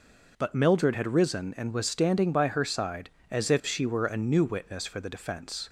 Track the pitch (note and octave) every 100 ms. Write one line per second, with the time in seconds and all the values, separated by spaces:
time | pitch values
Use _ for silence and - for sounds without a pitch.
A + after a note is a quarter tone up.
0 | _ _ _ _ B2+ C3 D3 F#3 C#3+ A#2
1 | A2+ C#3 F3+ F#2+ F#2 F#2+ A#2 A#2 A2 -
2 | E3 F#3 F3+ D3 C#3+ D3 C#3 - F#2+ F2
3 | F#2 _ _ B2 A2 C#3+ - - B2+ A2+
4 | A2 A2 A2 D#3+ C#3+ G2+ - F#2+ - G#2
5 | F#2+ - - F2 - - -